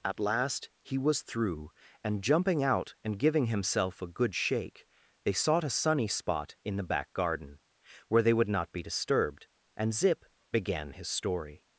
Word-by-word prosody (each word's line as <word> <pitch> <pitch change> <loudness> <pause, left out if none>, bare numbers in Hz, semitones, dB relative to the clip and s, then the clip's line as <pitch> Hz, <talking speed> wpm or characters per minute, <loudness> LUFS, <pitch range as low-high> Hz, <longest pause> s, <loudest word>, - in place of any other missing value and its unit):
At 95 - -3
last 115 +6 0
he 135 - -4
was 150 +3 +2
through 85 -9 -3 0.3
and, 105 -2 -2
jumping 160 - +4
out 135 -2 +1
and 105 -2 -3
giving 155 +1 +4
himself 95 -3 0
a 90 - -5
good 100 +4 -1
shake, - - -1 0.4
they - - +2
sought 155 - +3
a 145 - -2
sunny 145 -5 +2
spot - - -2
in 100 -1 -3
the 100 - -2
back 90 - -2
garden 70 0 -3 0.5
where 115 +1 +6
they 115 +1 +6
would 115 -1 +4
not 85 -5 -1
be 90 - -5
disturbed, 75 -3 0 0.3
and 110 +1 -1
Zip 170 - +3 0.3
began 90 -10 -1
his 70 - -11
story. 75 -5 -3
110 Hz, 175 wpm, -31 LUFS, 90-135 Hz, 0.5 s, where